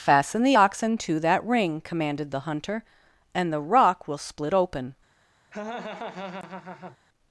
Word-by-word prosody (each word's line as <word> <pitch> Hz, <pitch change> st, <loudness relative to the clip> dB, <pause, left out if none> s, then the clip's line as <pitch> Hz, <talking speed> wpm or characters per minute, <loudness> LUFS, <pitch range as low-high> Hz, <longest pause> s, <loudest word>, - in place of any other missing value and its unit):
"'Fasten 140 Hz, +10 st, +4 dB
the 270 Hz, +2 st, +6 dB
oxen 215 Hz, +3 st, +4 dB
to 165 Hz, -7 st, -2 dB
that 165 Hz, +4 st, +2 dB
ring,' 200 Hz, -9 st, 0 dB
commanded 150 Hz, -3 st, -4 dB
the 135 Hz, +3 st, -6 dB
hunter, 200 Hz, +9 st, -6 dB, 0.5 s
'and 180 Hz, -2 st, 0 dB
the 150 Hz, -1 st, -2 dB
rock 185 Hz, -, +4 dB
will 145 Hz, -1 st, -5 dB
split 150 Hz, +1 st, -7 dB
open.' 145 Hz, -9 st, 0 dB
165 Hz, 125 wpm, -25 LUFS, 150-200 Hz, 0.5 s, the